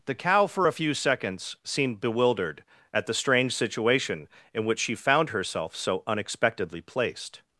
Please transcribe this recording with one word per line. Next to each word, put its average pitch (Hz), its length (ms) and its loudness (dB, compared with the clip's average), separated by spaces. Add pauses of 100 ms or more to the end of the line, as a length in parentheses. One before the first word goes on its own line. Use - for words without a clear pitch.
The 135 80 -4
cow 196 320 4
for 185 200 2
a 156 80 6
few 151 220 -2
seconds 113 720 -2
seemed 123 380 -2
bewildered 113 640 0 (280)
at 107 140 0
the 113 80 -4
strange 127 400 2
situation 110 720 0 (260)
in 110 120 -2
which 110 140 0
she - 140 -2
found 143 360 2
herself 90 440 -6
so 95 320 -2
unexpectedly 104 760 -2
placed. - 580 -6 (200)